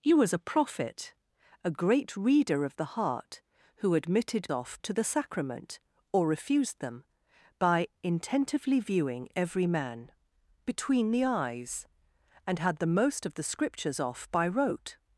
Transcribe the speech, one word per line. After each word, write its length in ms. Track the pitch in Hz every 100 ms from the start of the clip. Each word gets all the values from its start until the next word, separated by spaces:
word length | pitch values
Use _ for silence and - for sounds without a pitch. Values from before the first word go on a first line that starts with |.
He 140 | 294
was 180 | 320 202
a 60 | 170
prophet; 720 | - - 294 - 117 - - _ _ _ _ _
a 60 | 180
great 480 | 151 175 262 - 202
reader 480 | 214 294 - 143
of 100 | 143
the 220 | - 151 -
heart, 440 | 185 120 - - _ _ _ _
who 160 | 196
admitted 560 | 160 165 196 - 220 -
off 320 | 131 123 -
to 160 | -
the 100 | 202
sacrament, 760 | 226 - - - 135 123 - - _ _ _
or 140 | 196 160
refused 540 | 156 - 285 254 -
them, 260 | 127 120 _ _ _ _ _ _
by 280 | 180 170 175 _
"intentively 800 | 180 170 - 277 277 294 - 262
viewing 480 | 208 190 139 123 127
every 320 | - 175 185 175
man" 460 | 170 131 117 120 _ _ _ _ _ -
between 440 | - - 262 220
the 140 | 240
eyes; 640 | 262 220 127 120 120 - - _ _ _ _ - -
and 120 | 180
had 180 | 180 156
the 100 | 165
most 380 | 175 269 -
of 80 | 185
the 100 | -
Scriptures 560 | - - 202 - 156 135
off 320 | 127 - -
by 160 | 170 170
rote. 520 | 214 277 - - - _